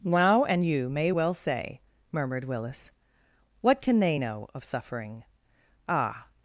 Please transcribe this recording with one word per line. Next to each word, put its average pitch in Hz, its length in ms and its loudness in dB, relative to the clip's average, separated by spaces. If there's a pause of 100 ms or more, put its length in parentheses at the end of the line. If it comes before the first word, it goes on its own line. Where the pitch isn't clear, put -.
"Now 185 420 4
and 175 200 2
you 139 240 0
may 151 220 0
well 170 240 2
say," - 480 -6 (300)
murmured 131 340 -4
Willis. 127 460 -6 (720)
"What 262 200 4
can 240 180 4
they 170 180 2
know 110 400 -4
of 135 100 -12
suffering? 113 600 -8 (640)
Ah! 127 380 -2 (200)